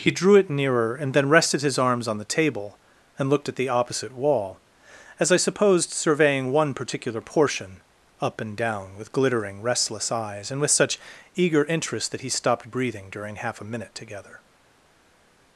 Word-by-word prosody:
He 165 - +4
drew 175 +6 +5
it 195 -3 +6
nearer, 125 -5 0
and 135 0 -5
then 140 -2 +3
rested 165 +1 +5
his 145 -3 0
arms 125 -2 +1
on 110 -1 -3
the 105 - -11
table, 105 - -2 0.4
and 140 -1 -1
looked 145 -1 +1
at 130 - -6
the 130 +1 -2
opposite 120 +1 -2
wall, 110 - -1 0.6
as - - +2
I 180 - +8
supposed 185 -1 +2
surveying 145 -5 +2
one 150 -1 +2
particular - - -7
portion, 95 -1 -1 0.4
up - - -4
and 105 -2 -9
down, 105 -5 -5
with 110 0 -15
glittering, 115 -7 -1
restless 115 -2 -1
eyes, 105 -1 -6
and 140 - -5
with 150 - +2
such - - +4 0.3
eager 165 -5 +2
interest 155 -9 -3
that - - -8
he 130 - -9
stopped 120 -2 -1
breathing 115 -6 -5
during 105 0 -10
half 115 -1 -8
a 105 - -14
minute 115 0 -10
together. 105 -4 -15
125 Hz, 175 wpm, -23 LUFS, 110-145 Hz, 0.6 s, I